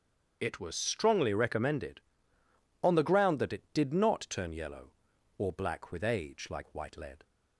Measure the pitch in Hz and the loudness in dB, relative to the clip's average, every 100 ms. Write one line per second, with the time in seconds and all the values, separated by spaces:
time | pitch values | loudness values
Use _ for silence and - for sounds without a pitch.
0 | _ _ _ _ 113 - 87 - - - | _ _ _ _ -6 -4 -8 -6 -4 2
1 | 220 208 120 101 120 110 127 147 71 - | 2 4 2 2 0 0 0 -2 -6 -12
2 | _ _ _ _ _ _ _ _ 175 165 | _ _ _ _ _ _ _ _ 4 4
3 | 147 196 196 143 107 104 _ 156 143 165 | 6 6 4 2 -2 -4 _ 0 2 4
4 | 220 - - - 87 80 76 67 67 _ | 2 2 -4 -6 -4 -6 -8 -10 -18 _
5 | _ _ _ - 98 87 95 80 - 87 | _ _ _ -4 -4 -2 -4 -4 -8 -4
6 | 107 113 73 65 - 76 73 76 76 - | -2 -2 -4 -12 -10 -10 -10 -12 -10 -12
7 | 76 67 - _ _ | -14 -16 -20 _ _